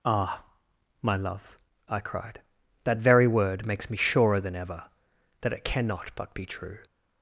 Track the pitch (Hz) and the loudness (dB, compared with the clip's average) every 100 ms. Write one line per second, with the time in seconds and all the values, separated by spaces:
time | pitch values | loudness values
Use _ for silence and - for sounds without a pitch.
0 | 123 107 92 - - _ _ _ _ _ | 2 0 0 -6 -14 _ _ _ _ _
1 | 113 98 98 95 - - _ _ - 107 | -2 0 -2 -8 -14 -20 _ _ -8 -6
2 | - 95 110 - _ _ _ _ - 113 | -4 -8 -10 -18 _ _ _ _ -2 2
3 | 120 123 123 113 98 95 107 101 - 107 | 6 8 6 4 2 -2 -4 -6 -6 -4
4 | - - 110 101 95 90 90 87 - _ | 0 4 4 4 -2 -8 -10 -12 -16 _
5 | _ _ _ _ 120 - - 135 117 95 | _ _ _ _ -6 -4 -4 -2 -2 -4
6 | - - - - 95 - 90 104 - _ | -10 -12 -12 -10 -12 -12 -12 -16 -20 _
7 | _ _ | _ _